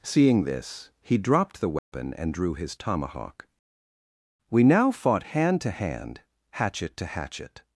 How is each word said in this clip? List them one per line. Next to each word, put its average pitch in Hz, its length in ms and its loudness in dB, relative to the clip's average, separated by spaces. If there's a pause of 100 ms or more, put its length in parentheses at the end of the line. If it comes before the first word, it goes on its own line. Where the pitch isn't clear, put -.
Seeing 127 420 4
this, - 440 -8 (120)
he 120 180 0
dropped 139 420 0
the 101 80 0
weapon 67 460 -6
and 80 180 -4
drew 85 220 -2
his 73 200 -8
tomahawk. 69 720 -8 (1000)
We 117 140 6
now 202 280 6
fought 120 400 -2
hand 170 300 0
to 117 100 -4
hand, 64 500 -8 (300)
hatchet - 460 -6
to 92 80 -6
hatchet! - 560 -10 (180)